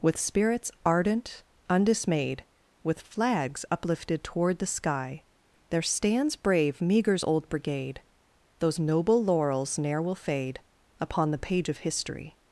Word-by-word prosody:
With 160 0 +3
spirits 225 +4 +1
ardent, 180 +7 +1 0.3
undismayed, 180 -9 +2 0.4
With 160 0 -1
flags 215 - -1
uplifted 170 -2 -2
toward 175 +1 0
the 195 - -3
sky, 145 -4 -3 0.5
There 165 -1 0
stands 245 - +2
brave 155 -8 +2
Meagher's 195 +1 +3
old 155 -1 0
brigade 140 -4 -5 0.6
Those 160 -1 +1
noble 165 +9 +3
laurels 145 -8 +1
ne'er 150 +1 -1
will 185 +3 -2
fade 135 -7 -4 0.4
Upon 155 -1 0
the 150 - -2
page 180 +3 -2
of 150 - -3
history. 160 -2 -4
165 Hz, 130 wpm, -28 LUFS, 150-190 Hz, 0.6 s, With